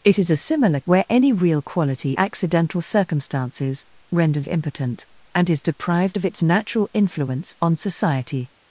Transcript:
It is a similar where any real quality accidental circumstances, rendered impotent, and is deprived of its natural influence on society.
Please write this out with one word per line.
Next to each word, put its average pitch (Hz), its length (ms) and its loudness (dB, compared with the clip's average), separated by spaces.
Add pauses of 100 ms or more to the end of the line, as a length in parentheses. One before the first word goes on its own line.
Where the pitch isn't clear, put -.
It 202 140 4
is 175 140 2
a 156 100 2
similar 233 440 2
where 180 240 4
any 254 240 4
real 170 300 2
quality 139 540 -2
accidental 175 640 0
circumstances, 139 1040 -2 (240)
rendered 151 380 0
impotent, 143 580 -4 (260)
and 175 160 2
is 160 140 0
deprived 180 560 -2
of 180 80 -2
its - 180 -2
natural 196 520 0
influence 156 680 -2
on 165 160 2
society. 139 760 -2 (200)